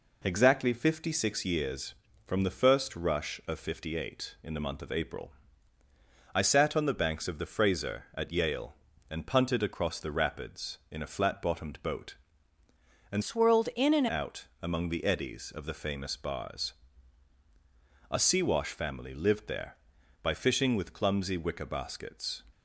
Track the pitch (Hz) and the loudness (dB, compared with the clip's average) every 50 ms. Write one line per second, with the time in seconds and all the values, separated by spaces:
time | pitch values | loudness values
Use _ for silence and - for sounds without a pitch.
0 | _ _ _ _ - 101 90 101 120 131 139 135 - 123 120 120 - 156 160 - | _ _ _ _ -2 0 4 8 8 8 8 6 2 0 0 4 2 0 0 2
1 | - 165 151 - - 107 - - - 92 87 78 71 65 67 69 - - - - | -6 -4 -2 0 -2 -2 -2 -2 -2 0 0 2 0 -2 -4 -6 -8 -12 -14 -16
2 | _ _ _ _ _ - 95 95 95 92 - - - 131 135 135 - - - 87 | _ _ _ _ _ -2 0 0 0 0 0 4 6 6 6 6 2 -6 -8 -2
3 | 85 85 76 73 - - - - _ - 82 - - 82 78 - - 80 78 80 | 0 0 0 0 -2 -6 -10 -8 _ -6 -8 -6 -4 -6 -6 -6 -6 -6 -4 -4
4 | 69 - - - - - - - - 71 78 76 73 71 69 - - - 69 82 | -6 -6 -8 -12 -14 -14 -14 -14 -10 -8 -6 -4 -4 -4 -6 -6 -8 -4 -2 -4
5 | 78 - - 50 50 - - - - - _ _ _ _ _ _ _ _ _ _ | -2 -4 -6 -10 -10 -12 -16 -20 -20 -20 _ _ _ _ _ _ _ _ _ _
6 | _ _ _ - - - - 190 196 - - 139 147 151 - 160 151 143 120 - | _ _ _ -20 -20 -2 0 2 2 6 6 6 6 6 4 2 2 2 0 2
7 | 85 80 80 78 - - 82 76 80 - - - 110 104 92 73 73 64 53 57 | 0 0 0 -2 -4 -6 -4 -4 -6 -6 2 4 4 4 4 2 -2 -6 -6 -8
8 | - - - - 80 - 82 85 82 78 71 62 57 58 - _ _ _ _ - | -12 -10 -6 -6 -6 -2 0 0 0 0 0 -2 -6 -10 -14 _ _ _ _ -20
9 | _ - 78 82 82 - - 131 127 123 127 120 107 98 - - 90 82 - - | _ -8 -8 -8 -6 2 2 2 4 4 2 0 0 -2 -2 -2 -2 -2 -2 -4
10 | - 78 71 80 78 71 - - 62 53 50 - - - - - _ _ - 78 | -6 -4 0 2 0 0 0 -6 -12 -12 -10 -12 -12 -12 -12 -16 _ _ -8 -8
11 | 76 - - - 98 98 - - - 85 85 - 82 78 - - - 82 69 50 | -8 -8 -2 0 0 0 0 0 -2 -2 -2 -2 -4 -10 -10 -6 -4 -4 -4 -4
12 | - - - - _ _ _ _ _ _ _ _ _ _ _ _ _ _ _ _ | -8 -14 -20 -20 _ _ _ _ _ _ _ _ _ _ _ _ _ _ _ _
13 | _ - - 104 - - - 233 226 226 226 226 220 - - 220 262 294 311 302 | _ -4 -4 -2 -2 -2 2 4 6 6 6 6 4 0 0 2 2 4 4 4
14 | 262 - 80 76 71 - - - - - _ _ - 87 87 82 85 82 82 82 | 2 2 0 -2 -4 -4 -8 -14 -16 -16 _ _ -4 -2 0 0 0 0 -2 0
15 | - 98 92 76 78 64 55 - - - - 76 73 76 76 - - 76 71 69 | 2 0 0 0 -2 -8 -8 -12 -14 -12 -12 -8 -8 -8 -8 -6 -6 -6 -6 -6
16 | 69 69 - - - 73 69 62 50 50 - - - - - _ - - _ - | -6 -8 -8 -6 -6 -6 -6 -4 -8 -10 -8 -8 -10 -10 -10 _ -20 -20 _ -20
17 | - - _ _ _ _ _ _ _ _ _ - _ _ _ _ _ _ _ _ | -20 -20 _ _ _ _ _ _ _ _ _ -20 _ _ _ _ _ _ _ _
18 | - _ - - - - - 185 180 123 85 73 71 - - - 82 73 67 62 | -8 _ 0 2 2 2 2 2 4 4 2 2 0 -2 -6 -4 -4 -4 -4 -6
19 | 62 65 65 71 82 104 107 104 - - 65 50 50 - - _ _ - _ - | -10 -10 -8 0 2 2 2 2 0 -6 -6 -6 -6 -10 -14 _ _ -20 _ -20
20 | - _ - _ - 80 80 - - 127 123 - 139 131 123 101 87 - - - | -20 _ -20 _ -2 -2 -2 2 0 0 2 2 2 2 2 2 0 -2 -4 0
21 | 107 98 98 101 92 92 95 85 80 85 78 - 78 65 73 69 65 - - - | 0 2 2 2 0 -2 -4 -2 -2 -4 -4 -4 -8 -6 -4 -6 -6 -6 -10 -10
22 | - - - - - - - - - - _ _ | -12 -12 -12 -10 -10 -10 -10 -10 -14 -20 _ _